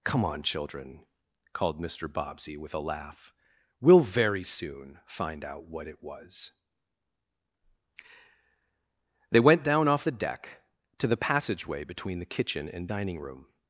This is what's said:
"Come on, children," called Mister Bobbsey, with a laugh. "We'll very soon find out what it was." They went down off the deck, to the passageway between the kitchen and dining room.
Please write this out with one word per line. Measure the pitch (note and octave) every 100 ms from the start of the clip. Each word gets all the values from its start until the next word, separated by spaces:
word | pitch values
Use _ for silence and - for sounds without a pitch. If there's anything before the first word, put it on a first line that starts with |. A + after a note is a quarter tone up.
"Come | - C3
on, | F2+ D2
children," | - - D2 C#2+ C2 D2+ - _ _ _ _
called | - F2+ D#2
Mister | E2 - D#2+
Bobbsey, | C#2+ C#2+ C#2+ - D2+
with | D2+
a | D#2+
laugh. | D2+ D2+ D2 - - _ _ _ _ _
"We'll | B2+ F3+
very | A2+ G#2+ G#2+ G2+
soon | F2+ - D#2+ C#2 C#2 C#2
find | - - E2 D2+
out | C#2+ D2
what | E2 D#2+ D#2
it | D2
was." | D2 - - - - _ _ _ _ _ _ _ _ _ _ _ _ _ _ - - - - _ _ _ _ _ _ _ _ _ _
They | A#2
went | C3 E3
down | C#3+ D3+ D3
off | D3
the | D#3+ A#2
deck, | D2 B1 - - _ _ _ _
to | B2+
the | A#2
passageway | - C#3+ - F#2 - D2
between | D2 E2+ G2 F2+
the | -
kitchen | - - - C#2+
and | F2 F2
dining | G#2 G2 E2+
room. | C#2 C2 - _